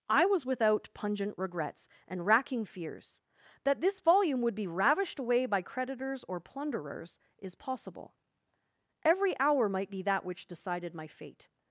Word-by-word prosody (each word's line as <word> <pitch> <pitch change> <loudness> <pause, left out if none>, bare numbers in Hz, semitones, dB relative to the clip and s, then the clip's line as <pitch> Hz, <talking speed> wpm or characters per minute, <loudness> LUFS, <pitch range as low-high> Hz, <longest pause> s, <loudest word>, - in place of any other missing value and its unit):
"I - - +7
was 380 -7 +2
without 225 -5 +2
pungent 205 0 -3
regrets 175 -5 -4 0.2
and 180 -1 -6
racking 230 +2 +4
fears. 175 -4 -10 0.4
That 280 0 +2
this 380 +2 +2
volume 335 -7 +5
would 235 -3 +1
be 210 -2 -3
ravished 285 - +2
away 245 0 +2
by 200 -6 +1
creditors 260 +5 -5
or 180 -1 -4
plunderers 170 - -7 0.2
is 190 -2 -10
possible. 260 -1 -8 0.9
Every 370 +4 +4
hour 275 -4 +4
might 195 0 -2
be 195 -1 -6
that 195 -1 +1
which 180 0 -8
decided 175 0 -5
my 155 -2 -9
fate. 150 - -16
220 Hz, 155 wpm, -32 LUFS, 185-275 Hz, 0.9 s, I